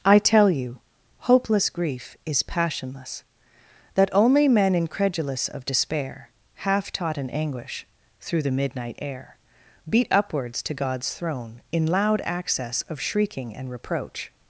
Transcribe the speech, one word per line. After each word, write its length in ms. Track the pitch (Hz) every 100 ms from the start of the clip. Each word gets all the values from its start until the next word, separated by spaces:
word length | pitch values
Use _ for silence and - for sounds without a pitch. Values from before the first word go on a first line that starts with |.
I 140 | 190 208
tell 320 | 208 220 202
you, 300 | 147 123 127 _ _ _ _
hopeless 500 | - 247 254 208 -
grief 480 | - 170 127 - -
is 160 | - 143
passionless, 840 | - 175 170 - 131 135 131 - _ _ _ _ _ _ _ -
That 120 | 196
only 340 | 196 233 277 294
men 260 | 226 196
incredulous 720 | 180 170 - 202 175 143 135 -
of 200 | 135 127
despair, 640 | 131 - 156 135 135 - _ _
Half 360 | - 196 202 -
taught 280 | - 170 151
in 100 | 135
anguish, 580 | 151 156 127 - - - _ _ _
through 240 | - 165
the 80 | 139
midnight 480 | 131 135 127 120 -
air 340 | 143 127 - - _ _ _ _ -
Beat 200 | 220 -
upwards 520 | 196 - 151 123 -
to 120 | -
God's 380 | 139 135 127 -
throne 480 | - 170 131 117 117 _
in 140 | 165
loud 380 | 160 185 214 214
access 580 | - 175 - - 123 - -
Of 100 | 147
shrieking 560 | - 208 214 - 120
and 160 | 165 131
reproach. 640 | 123 - 160 95 - - _